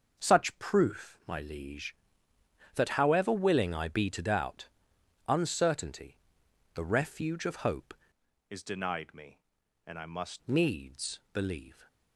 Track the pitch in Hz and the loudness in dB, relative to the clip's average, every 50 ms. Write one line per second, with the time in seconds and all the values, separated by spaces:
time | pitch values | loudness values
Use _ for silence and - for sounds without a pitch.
0 | _ _ _ _ - - 196 170 - - - _ - - - 202 170 107 - - | _ _ _ _ 6 6 6 6 6 0 -8 _ -6 4 4 6 6 4 2 -6
1 | - - - _ _ - 90 76 76 76 76 73 69 69 71 71 - - - _ | -14 -18 -20 _ _ -6 -6 -6 -6 -8 -10 -10 -8 -10 -10 -10 -10 -12 -14 _
2 | _ _ _ _ _ _ _ _ _ _ _ _ - - _ - 127 - - - | _ _ _ _ _ _ _ _ _ _ _ _ -20 -8 _ 0 0 2 4 4
3 | 143 143 156 180 190 226 226 202 185 190 175 131 98 87 85 80 80 80 - 110 | 4 6 6 4 4 2 0 2 4 4 6 6 4 2 0 -2 -2 0 0 0
4 | 107 98 - - 85 107 104 92 71 65 - - - _ _ _ _ _ _ _ | 0 0 -2 -4 0 0 2 2 0 -4 -8 -14 -20 _ _ _ _ _ _ _
5 | _ _ _ _ _ - 131 170 175 - - - 175 170 151 - - 76 - - | _ _ _ _ _ 0 0 0 0 -2 0 2 2 2 2 -2 -6 -10 -10 -12
6 | - 67 - _ _ _ _ _ _ _ _ _ _ _ _ - 82 82 101 127 | -16 -18 -18 _ _ _ _ _ _ _ _ _ _ _ _ -8 -2 2 2 2
7 | 160 - - - 160 156 165 170 - 175 - - - 113 80 67 - _ - _ | 2 0 -6 -6 -4 -4 -4 -4 -6 -6 -6 0 -2 -2 -2 -2 -8 _ -20 _
8 | _ _ _ _ _ _ _ _ _ _ 104 95 - - 101 92 95 92 87 82 | _ _ _ _ _ _ _ _ _ _ -14 -12 -8 -8 -6 -4 -2 -4 -4 -4
9 | 80 - - 78 76 71 - _ _ _ _ _ _ _ _ _ _ 82 85 82 | -8 -12 -16 -20 -20 -20 -20 _ _ _ _ _ _ _ _ _ _ -14 -12 -12
10 | 80 80 82 87 90 - - - _ - 127 160 175 147 98 71 67 65 - - | -12 -8 -6 -8 -8 -8 -10 -14 _ -2 0 0 0 0 -2 -6 -10 -16 -14 -12
11 | - - - - _ _ _ 101 98 95 90 71 65 65 - - - _ _ _ | -10 -10 -10 -12 _ _ _ -4 -4 -4 -4 -8 -10 -16 -20 -20 -20 _ _ _
12 | _ _ _ | _ _ _